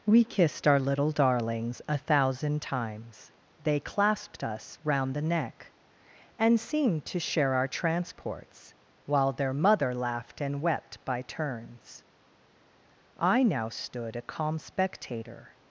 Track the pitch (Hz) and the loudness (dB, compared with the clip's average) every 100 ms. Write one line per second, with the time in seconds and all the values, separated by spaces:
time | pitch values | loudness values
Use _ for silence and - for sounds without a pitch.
0 | - 226 226 - 160 - 151 143 135 139 | 6 6 6 4 2 4 4 4 4 0
1 | 147 151 131 123 113 117 117 120 - 147 | 0 4 4 4 0 -2 -4 -6 -4 -4
2 | - 147 135 127 151 147 - 131 113 107 | 2 2 2 0 -2 -2 -2 -4 -4 -8
3 | 113 - - _ _ _ 156 147 - - | -14 -20 -20 _ _ _ -2 -2 -2 2
4 | 208 208 - - 123 110 - - 151 139 | 2 2 -6 -8 -6 -6 -10 -6 -2 0
5 | 131 135 156 170 117 - - _ _ _ | 0 -2 -2 -2 -2 -10 -20 _ _ _
6 | - - - - 226 233 - 302 277 160 | -20 -20 -20 0 2 2 2 0 2 0
7 | - 180 - 170 139 131 135 - 170 170 | -4 -6 -2 0 2 2 0 -2 -2 -2
8 | 170 - 113 82 - - - _ _ _ | -4 -8 -8 -8 -12 -20 -20 _ _ _
9 | - 143 135 127 139 135 185 208 131 123 | 0 2 2 0 -2 2 4 4 2 -2
10 | 123 120 - - 139 143 160 143 - - | -2 -4 -8 -6 -4 -2 0 -2 -4 -12
11 | - 123 - - 151 117 117 120 - - | -6 -6 -6 -6 -4 -4 -10 -18 -20 -20
12 | _ _ _ _ _ _ _ _ _ _ | _ _ _ _ _ _ _ _ _ _
13 | _ - 175 233 247 135 113 - - 123 | _ -2 2 4 4 2 -2 -6 -10 -8
14 | 117 120 - - 156 160 - - 190 - | -6 -6 -8 -4 -2 -2 -4 -2 -2 -2
15 | - 117 113 113 123 _ _ | -8 -8 -8 -14 -18 _ _